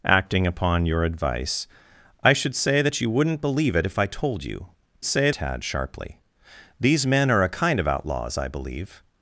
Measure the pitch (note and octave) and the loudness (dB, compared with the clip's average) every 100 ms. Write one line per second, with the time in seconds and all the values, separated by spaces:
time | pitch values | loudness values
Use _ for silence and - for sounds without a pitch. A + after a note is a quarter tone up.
0 | - F#2+ F#2 F#2+ F2+ F2 F2+ F2 E2+ E2 | 4 2 4 0 0 0 0 2 2 2
1 | E2 D#2+ C#2+ A#1+ B1+ - - - _ - | 0 -2 -4 -2 -4 -6 -8 -18 _ -20
2 | _ _ B2+ C#3 D3 B2 C#3+ C#3+ C#3+ - | _ _ 4 4 0 -2 2 2 2 0
3 | A#2 A#2+ D#3 D#3 D3 C#3 D3+ E2+ F#2 - | 0 2 0 0 -2 0 2 2 0 0
4 | G2+ - D3 G2+ A#1 G1+ F#2 _ _ _ | -2 -2 -4 -4 -6 -10 -12 _ _ _
5 | - C#3+ C#3+ C#3 C2+ B1+ - - C2 - | -4 2 2 0 -4 -4 -4 -4 -6 -8
6 | - - _ _ - - - _ B2+ D3+ | -14 -16 _ _ -20 -20 -20 _ 2 2
7 | C3 C3+ C#3 A2 F#2 - E3+ B2+ D2 C#2 | 2 2 4 4 2 0 0 0 0 -2
8 | D2+ C2 A#1 - C2+ C#2 C2 C2 G2 - | -4 -6 -4 -6 -6 -6 -8 -8 -10 -14
9 | _ _ | _ _